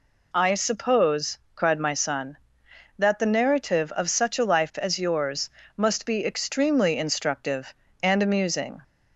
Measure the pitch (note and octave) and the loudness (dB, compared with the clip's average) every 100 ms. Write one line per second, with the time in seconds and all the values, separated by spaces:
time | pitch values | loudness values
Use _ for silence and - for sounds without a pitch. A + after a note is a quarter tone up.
0 | _ _ _ F3 F#3 G3 - A3 - B3+ | _ _ _ 0 2 0 -2 -4 2 4
1 | E3 D3+ D3+ - _ - E3+ D#3 D3+ C#3+ | 4 2 -4 -10 _ -2 0 2 -2 -2
2 | - C#3+ C3+ D3 _ _ _ - - - | -4 -4 -6 -14 _ _ _ -20 -20 0
3 | G3+ G#3 G#3+ A3 B3 C#4+ - E3+ D#3 - | 0 2 2 2 2 0 2 0 0 -4
4 | F3 - A#3 - A3+ E3 D#3 - G3 F3 | -2 0 0 0 2 2 0 -4 -4 -2
5 | F3+ D#3+ C#3+ C#3 - - - - G#3+ - | 0 0 -2 -4 -8 -12 -16 -2 0 0
6 | - A3 - - - - D4 C#4+ F#3 C#3+ | -2 -2 -2 -4 -6 0 2 4 2 0
7 | D#3 - D#3 C#3 C#3+ C3+ C3+ - _ _ | -2 -2 -2 -4 -4 -6 -8 -20 _ _
8 | F#3 G3 G3+ G3+ F#3 D#3+ - - _ _ | 0 2 2 2 0 -2 -6 -12 _ _
9 | _ | _